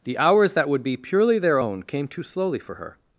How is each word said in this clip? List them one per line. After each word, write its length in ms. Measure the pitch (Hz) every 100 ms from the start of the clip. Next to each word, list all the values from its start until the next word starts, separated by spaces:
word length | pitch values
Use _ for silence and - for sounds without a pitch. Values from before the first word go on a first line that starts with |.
The 140 | 123 123
hours 360 | 156 208 202
that 160 | 165 143
would 120 | 139
be 160 | 127 123
purely 400 | - 190 233 226
their 220 | 175 139
own 260 | 117 95
came 240 | 92 143 143
too 160 | -
slowly 360 | - 185 190 139
for 160 | - 90
her. 240 | 82 - _